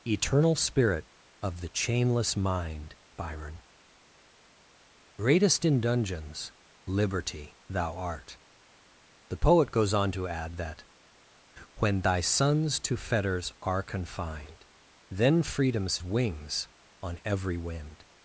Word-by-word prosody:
"Eternal 140 Hz, +8 st, +3 dB
spirit 115 Hz, -, +2 dB, 0.4 s
of 85 Hz, -4 st, -5 dB
the 85 Hz, -, -7 dB
chainless 120 Hz, +3 st, +1 dB
mind," 85 Hz, -6 st, -3 dB, 0.2 s
Byron. 80 Hz, 0 st, -10 dB, 1.6 s
"Greatest 150 Hz, -, +5 dB
in 145 Hz, -5 st, +5 dB
dungeons 95 Hz, -10 st, -2 dB, 0.4 s
Liberty 95 Hz, -6 st, -3 dB
thou 85 Hz, -4 st, -3 dB
art!" 85 Hz, -3 st, -8 dB, 0.9 s
The -, -, -6 dB
poet 160 Hz, -3 st, +5 dB
goes 110 Hz, -3 st, +2 dB
on 100 Hz, -2 st, +2 dB
to 90 Hz, 0 st, -4 dB
add 85 Hz, -1 st, -7 dB
that 80 Hz, -3 st, -8 dB, 0.9 s
"When 100 Hz, -3 st, +1 dB
thy 90 Hz, -2 st, +2 dB
sons 145 Hz, -, +3 dB
to 125 Hz, -, -1 dB
fetters 100 Hz, -7 st, -1 dB
are 95 Hz, +1 st, -1 dB
confined" 80 Hz, -5 st, -9 dB, 0.4 s
then 135 Hz, -, +4 dB
"Freedom's 120 Hz, -, 0 dB
wings 90 Hz, -, -2 dB, 0.3 s
on 85 Hz, 0 st, -7 dB
every 95 Hz, -4 st, -2 dB
wind." 85 Hz, -3 st, -10 dB
95 Hz, 110 wpm, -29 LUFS, 85-120 Hz, 1.6 s, Greatest